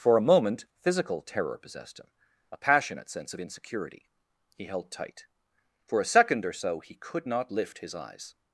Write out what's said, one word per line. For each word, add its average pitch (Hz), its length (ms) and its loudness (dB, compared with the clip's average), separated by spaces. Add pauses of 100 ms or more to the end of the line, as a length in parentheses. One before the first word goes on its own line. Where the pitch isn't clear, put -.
For 117 160 8
a 110 100 4
moment 123 380 4 (140)
physical 180 420 -2
terror 76 380 -4
possessed - 400 -16
him, - 80 -20 (440)
a - 60 -16
passionate 139 500 2
sense - 280 -10
of 87 60 -10
insecurity. - 640 -8 (500)
He - 80 -14
held 90 280 -6
tight. - 340 -12 (600)
For 110 140 0
a 92 60 0
second 170 400 4
or 87 80 -4
so 85 260 -4
he - 160 -18
could - 320 -8
not 123 260 -4
lift 101 300 -4
his 87 160 -12
eyes. - 400 -14 (180)